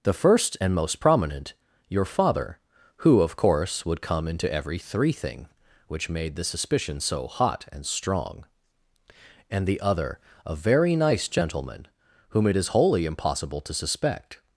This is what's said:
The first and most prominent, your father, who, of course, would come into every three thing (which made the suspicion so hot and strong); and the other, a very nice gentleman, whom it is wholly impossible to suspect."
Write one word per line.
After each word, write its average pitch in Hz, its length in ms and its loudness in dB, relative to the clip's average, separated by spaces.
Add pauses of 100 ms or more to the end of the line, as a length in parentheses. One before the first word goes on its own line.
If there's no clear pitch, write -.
The 98 100 2
first - 480 4
and 92 120 2
most 80 280 -2
prominent, 78 540 2 (340)
your 98 180 0
father, - 540 0 (380)
who, 139 240 6
of 82 140 0
course, 85 480 2
would 82 180 -2
come 80 260 -2
into 82 240 -2
every 76 260 -4
three 131 340 0
thing - 360 -8 (400)
(which 80 200 -6
made 80 280 -6
the 85 80 -6
suspicion - 560 -4
so 69 260 -4
hot - 460 -2
and 76 140 -12
strong); - 600 -4 (1040)
and 98 160 0
the 98 140 0
other, 85 400 0 (260)
a 80 80 -6
very 139 420 2
nice 151 320 2
gentleman, - 600 -4 (420)
whom 107 160 2
it 101 100 4
is 95 120 2
wholly 117 380 4
impossible 73 560 -4
to - 120 -12
suspect." - 680 -6 (160)